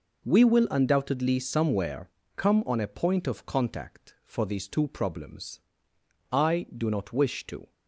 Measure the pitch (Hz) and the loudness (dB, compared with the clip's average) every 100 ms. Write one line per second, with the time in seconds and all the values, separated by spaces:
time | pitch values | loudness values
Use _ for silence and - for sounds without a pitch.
0 | _ _ 120 185 240 233 233 143 131 139 | _ _ 2 6 6 6 4 2 4 2
1 | 139 131 127 131 - 151 160 101 82 67 | 2 -2 0 0 0 0 2 2 0 -6
2 | 92 _ _ - 196 214 - 120 104 - | -12 _ _ -2 2 2 2 -2 -2 -2
3 | 175 190 160 113 - 135 120 - 65 _ | 0 0 -2 -6 -4 -2 -2 -4 -12 _
4 | - _ _ - 101 101 - - 147 - | -20 _ _ -4 -2 -4 -4 -4 -4 -2
5 | 98 82 73 85 - - _ _ _ _ | -4 -4 -12 -14 -16 -18 _ _ _ _
6 | _ _ _ 131 156 170 - 117 113 104 | _ _ _ 0 0 0 -4 -4 -2 -2
7 | - 123 139 - - - - _ | -4 0 0 -2 -10 -12 -14 _